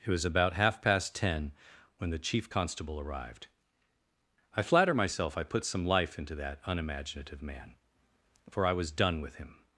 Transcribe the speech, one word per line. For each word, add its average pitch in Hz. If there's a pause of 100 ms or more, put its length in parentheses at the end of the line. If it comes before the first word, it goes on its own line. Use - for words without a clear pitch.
It -
was 90
about 90
half 107
past 98
ten 78 (460)
when 90
the 82
chief -
constable 78
arrived. 69 (1080)
I 110
flatter 175
myself 95
I 90
put 113
some 90
life 90
into 78
that 71
unimaginative 73
man 69 (720)
for 98
I 90
was 87
done 85
with 76
him. - (200)